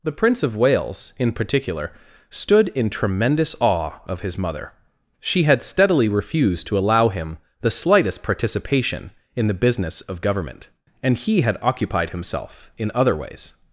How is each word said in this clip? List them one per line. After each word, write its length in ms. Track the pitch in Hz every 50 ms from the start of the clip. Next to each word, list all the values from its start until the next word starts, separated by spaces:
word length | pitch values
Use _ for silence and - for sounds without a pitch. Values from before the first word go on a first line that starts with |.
| -
The 80 | 156
Prince 300 | 147 - 220 233 247 -
of 140 | - 123 107
Wales, 580 | 107 120 135 135 92 67 58 95 - - - _
in 140 | - 127 117
particular, 600 | 113 - 110 - - 135 - - 85 78 73 - - - - - - _ _ _
stood 400 | - - - - 202 214 220 -
in 200 | - 135 117 107
tremendous 640 | - - - 101 95 95 110 127 147 156 156 - - -
awe 420 | 120 110 92 85 80 76 - - -
of 160 | - 92 82
his 160 | - 95 80
mother. 360 | 85 92 85 78 67 - - _ _ _ _ _ _ _ _ _ _
She 240 | - - - 185 160
had 180 | 156 139 120
steadily 460 | - - - - 196 196 180 143 117
refused 600 | 107 101 101 98 - - 160 139 98 87 85 -
to 100 | - 107
allow 320 | 98 95 104 110 113 117 113
him 280 | 98 95 80 80 80 - _ _ _ _
the 80 | - 113
slightest 520 | - - - 170 202 202 139 95 87 -
participation 880 | - - 98 - - 107 - 98 - - 139 135 117 - - - - 92 - _ _ _ _
in 140 | 127 110 107
the 60 | 98
business 460 | 87 120 123 120 - 92 80 - -
of 180 | - - 92 87
government; 480 | - 101 98 101 82 65 - - - - _ _ _ _ _ _
and 140 | - 131 123
he 240 | - - 214 220 196
had 180 | 123 107 98 -
occupied 500 | - 120 127 - 113 - - 87 85 82
himself 600 | - 87 85 - - 69 55 - - - - - _
in 160 | - 110 107 -
other 220 | - 131 127 82
ways. 380 | 76 71 - - - - - _ _ _ _